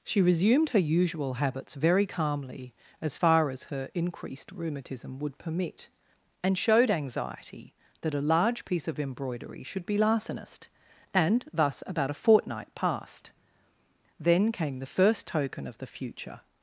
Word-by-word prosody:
She 205 Hz, -, +2 dB
resumed 205 Hz, -, +5 dB
her 220 Hz, -, +4 dB
usual 160 Hz, -5 st, +1 dB
habits 135 Hz, 0 st, -3 dB
very 175 Hz, +8 st, +4 dB
calmly, 145 Hz, -, -4 dB, 0.3 s
as 155 Hz, -4 st, -2 dB
far 160 Hz, -2 st, +4 dB
as 130 Hz, 0 st, -8 dB
her 135 Hz, -2 st, -6 dB
increased 170 Hz, -2 st, -5 dB
rheumatism 140 Hz, -7 st, -7 dB
would 145 Hz, -2 st, -5 dB
permit, 170 Hz, +1 st, -5 dB, 0.5 s
and 190 Hz, 0 st, +2 dB
showed 225 Hz, +4 st, +5 dB
anxiety 145 Hz, -, -5 dB, 0.3 s
that 160 Hz, -2 st, -2 dB
a 145 Hz, -, 0 dB
large 165 Hz, +11 st, +2 dB
piece 175 Hz, -4 st, -2 dB
of 155 Hz, -, -3 dB
embroidery 130 Hz, -3 st, -6 dB
should 175 Hz, +6 st, -7 dB
be 205 Hz, 0 st, 0 dB
larcenist, 220 Hz, +1 st, 0 dB, 0.5 s
and 195 Hz, +7 st, +3 dB
thus 155 Hz, -4 st, +1 dB
about 155 Hz, -7 st, -1 dB
a 145 Hz, -, -7 dB
fortnight 220 Hz, -1 st, +4 dB
passed. -, -, -4 dB, 0.9 s
Then 185 Hz, +6 st, +4 dB
came 150 Hz, -10 st, -3 dB
the 135 Hz, -, -7 dB
first 200 Hz, +9 st, +3 dB
token 140 Hz, -, -3 dB
of -, -, -11 dB
the -, -, -9 dB
future. -, -, -9 dB
160 Hz, 150 wpm, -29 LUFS, 140-190 Hz, 0.9 s, resumed